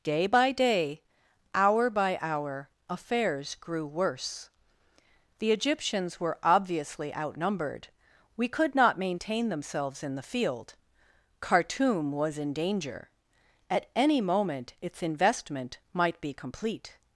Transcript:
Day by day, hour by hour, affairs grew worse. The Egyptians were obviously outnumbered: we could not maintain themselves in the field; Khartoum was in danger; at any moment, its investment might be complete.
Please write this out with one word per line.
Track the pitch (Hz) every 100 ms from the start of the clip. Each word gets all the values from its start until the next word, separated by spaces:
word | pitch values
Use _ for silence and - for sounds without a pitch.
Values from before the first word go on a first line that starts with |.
Day | - 151
by | 190 247 262
day, | 269 254 208 147 151 _ _ _ _ _
hour | - 202 220 247
by | 214 190 185
hour, | 160 151 147 135 143 _ -
affairs | 175 - 240 208 139 143
grew | - - 165
worse. | 151 151 185 131 - - - _ _ _ _ _ _ _ _ _
The | 220
Egyptians | 214 269 302 - 202 180 -
were | 165 -
obviously | 165 190 185 165 143 - 147
outnumbered: | - 151 - 180 202 143 117 - _ _ _ _
we | - 247
could | - 320
not | 269 240 -
maintain | 190 175 - 220 233
themselves | 156 - 156 139 139
in | 147
the | 135
field; | - 247 196 120 110 - _ _ _ _ _ _
Khartoum | - 185 165 - 269 190 143
was | 143 156 147
in | 147
danger; | 143 175 208 147 98 - _ _ _ _ _ _
at | 185 -
any | - 294 294
moment, | 185 190 196 139 123 _
its | 175 -
investment | 170 151 185 226 - 139 127 - _
might | 180 175 -
be | 151
complete. | 131 131 - 226 196 - - _